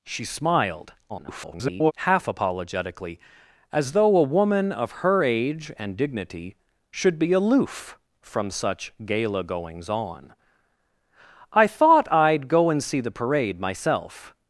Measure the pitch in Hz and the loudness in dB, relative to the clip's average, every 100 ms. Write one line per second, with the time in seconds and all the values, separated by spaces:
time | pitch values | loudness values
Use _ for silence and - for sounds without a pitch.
0 | - - 110 - 156 170 101 78 - _ | -12 -10 -8 -4 2 2 2 -4 -14 _
1 | _ 98 - - - 85 131 92 156 - | _ -14 -12 -14 -14 -4 -4 2 0 2
2 | - 185 - 101 95 90 87 95 90 - | 2 2 0 -2 -2 -2 -4 -4 -6 -8
3 | 87 85 _ - _ _ _ 151 135 185 | -10 -12 _ -20 _ _ _ -2 0 2
4 | 214 190 139 165 208 202 196 110 117 - | 4 4 4 2 2 2 0 -2 -6 -2
5 | 185 196 139 113 127 156 147 - 104 95 | 2 2 2 2 -2 -4 -12 -10 -8 -4
6 | 143 113 92 87 87 - _ _ _ - | -4 -4 -8 -10 -12 -16 _ _ _ 0
7 | 190 160 160 185 208 269 - - - - | 0 2 2 2 4 4 2 -6 -16 -20
8 | _ _ - 117 101 - 107 95 - _ | _ _ -6 -4 -4 -2 -4 -4 -10 _
9 | 107 107 113 98 87 90 85 85 85 107 | -4 -2 0 -2 -4 -6 -8 -12 -6 -6
10 | 101 80 73 _ _ _ _ _ _ _ | -6 -12 -18 _ _ _ _ _ _ _
11 | _ _ - - - - 214 - 311 320 | _ _ -20 -20 -2 2 2 4 6 6
12 | - 160 156 156 131 165 170 151 - 139 | 4 4 4 2 2 2 4 0 -2 -4
13 | 117 - 123 147 110 87 95 95 156 117 | -4 -4 -2 0 -2 -2 -4 -2 -2 -2
14 | - - - _ | -4 -18 -20 _